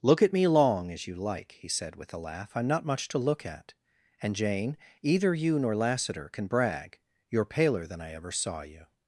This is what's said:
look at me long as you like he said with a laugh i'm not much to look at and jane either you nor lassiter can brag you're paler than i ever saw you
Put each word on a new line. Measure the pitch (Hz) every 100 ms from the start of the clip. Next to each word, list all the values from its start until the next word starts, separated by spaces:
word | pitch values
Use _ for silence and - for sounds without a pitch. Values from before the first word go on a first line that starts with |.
look | 120 156
at | 196
me | 190 185
long | 156 139 98 87
as | 85 -
you |
like | 87 101 95 -
he | - 85
said | - 82
with | 85 -
a | 85
laugh | 80 82 107 120
i'm | 123
not | 160
much | 156 135 -
to | 139
look | 127 147 87
at | 78 - _ _ _ _ _
and | 104
jane | 101 107 98 113 147 - _
either | 147 185 190
you | 165 160 156
nor | 123
lassiter | 107 117 127 - 82 73
can | - 98
brag | 123 120 76 73 - _ _ _
you're | 113
paler | 107 147 160 104 82
than | 87
i | 80
ever | 80 90
saw | - 107 80
you | 76 78 78 _